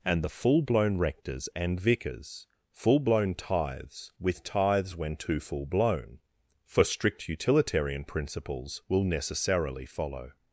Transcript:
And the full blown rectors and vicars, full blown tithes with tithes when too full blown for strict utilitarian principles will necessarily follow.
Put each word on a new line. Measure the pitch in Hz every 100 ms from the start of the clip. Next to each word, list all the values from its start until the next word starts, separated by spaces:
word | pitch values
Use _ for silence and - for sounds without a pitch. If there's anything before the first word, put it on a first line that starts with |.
And | 92 85
the | 78
full | - 120 151
blown | 143 113 107 95
rectors | 82 - - 65 -
and | 87 87 90
vicars, | 104 117 - 58 - - - _ _
full | - 110 143
blown | 127 110 98
tithes | 90 - 92 73 65 67 - - _
with | 92 87
tithes | - 104 98 101 95 85
when | 78 78
too | - 76
full | - 73 71
blown | 90 113 80 57 62 _ _ _ _ _
for | -
strict | - - 104 - -
utilitarian | 80 - 151 - 80 71 69
principles | 71 80 73 - - 65 67 - _
will | 95
necessarily | 95 78 - - - 90 76 65 65
follow. | - 76 67 65 _ _